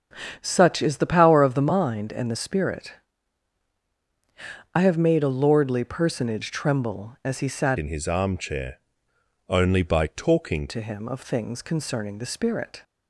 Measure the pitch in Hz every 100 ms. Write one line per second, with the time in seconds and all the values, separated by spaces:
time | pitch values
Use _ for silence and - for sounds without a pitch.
0 | _ - - - - - 170 - - 139
1 | 165 175 165 156 139 127 143 190 147 110
2 | 104 - 120 113 - 190 151 - - -
3 | _ _ _ _ _ _ _ _ _ _
4 | _ _ _ _ - - _ 165 185 165
5 | 165 160 143 127 147 151 135 123 120 -
6 | 165 - 120 107 - - 156 139 117 98
7 | 107 - 135 127 135 - 139 131 73 78
8 | 78 87 98 92 - 71 64 - _ _
9 | _ _ _ _ - 92 90 92 87 80
10 | 78 - - 165 - 80 73 117 110 104
11 | 117 131 - 131 107 120 - 160 - 120
12 | 104 104 123 - 233 202 - - _ _